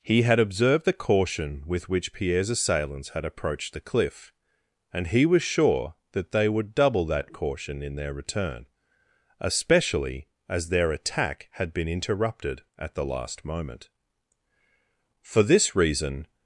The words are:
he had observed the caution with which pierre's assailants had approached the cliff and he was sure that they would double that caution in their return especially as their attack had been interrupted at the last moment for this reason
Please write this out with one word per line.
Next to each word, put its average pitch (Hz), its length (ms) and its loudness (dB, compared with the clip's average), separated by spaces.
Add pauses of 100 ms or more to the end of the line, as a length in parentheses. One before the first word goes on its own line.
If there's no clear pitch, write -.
he 117 220 4
had 117 160 4
observed 117 460 2
the 185 80 4
caution 82 720 0
with 87 200 -2
which 92 260 -2
pierre's 92 360 0
assailants 73 600 -2
had 76 140 -6
approached - 500 -6
the 78 80 -10
cliff - 520 -2 (580)
and 90 160 -4
he 120 180 4
was 170 180 4
sure 85 520 0 (180)
that 95 180 -4
they 107 180 2
would 107 260 -2
double 123 300 4
that 76 280 -2
caution 71 500 -6
in 71 120 -8
their 71 180 -6
return 71 520 -6 (760)
especially 69 880 0 (220)
as 85 200 -4
their 87 220 2
attack 76 600 -4
had 87 220 -6
been 82 140 -2
interrupted 90 760 -4 (140)
at 76 180 -10
the 73 100 -2
last 64 400 -6
moment 76 440 -8 (1300)
for - 220 2
this 160 320 4
reason 73 520 0 (180)